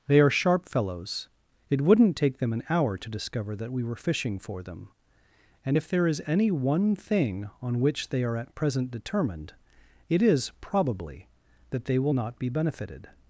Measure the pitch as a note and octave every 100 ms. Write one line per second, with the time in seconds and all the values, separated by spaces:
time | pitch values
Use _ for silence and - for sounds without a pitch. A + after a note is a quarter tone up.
0 | - C#3+ C#3+ - F#3 F3+ - C3 G2 F2+
1 | F#2 - - _ _ _ _ C#3 D3 G#3+
2 | A3 D3 C#3+ - A#2+ A2+ - E3+ C3 F#2
3 | A2 G#2+ - A#2+ G#2 G#2 A2+ B2+ A#2 A#2
4 | - D#3+ B2 G2 - F#2 F2+ E2+ G2+ _
5 | _ _ _ _ _ _ C3+ D3 - F3+
6 | E3+ C#3+ - E3+ A3 D#3+ C3 D#3+ G#3 G3+
7 | - G#3 B2 F#2+ G#2 - B2 A#2+ C#3 C#3+
8 | - C3 B2 A#2 B2 - D3+ C3 B2+ A2+
9 | - G#3 A#2+ D#2+ D#2 - _ - - _
10 | _ E3+ A3+ C#3+ - _ - G3+ D3 F#2+
11 | D#2+ C#2+ - _ _ _ - C3 - C3
12 | C#3 C3+ A2 - B2 C#3 D#3+ - G2 C#2+
13 | - -